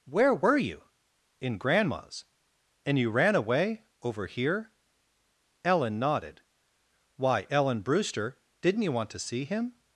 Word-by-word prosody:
"Where 235 - +5
were 255 +4 +4
you?" - - -3 0.5
"In 125 -6 -4
grandma's." - - 0 0.6
"And 140 0 +3
you 120 -3 +2
ran 195 - +5
away, 195 +5 +1 0.2
over 110 -5 -5
here?" 165 - -2 0.9
Ellen 165 -12 +2
nodded. 145 +4 -2 0.8
"Why, 130 -2 +1
Ellen 135 -5 +2
Brewster, 125 - -1 0.2
didn't 185 +7 +3
you 185 -8 0
want 115 -5 -3
to - - -11
see 120 +4 -4
him?" 235 +8 -4
140 Hz, 135 wpm, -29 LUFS, -, 0.9 s, Where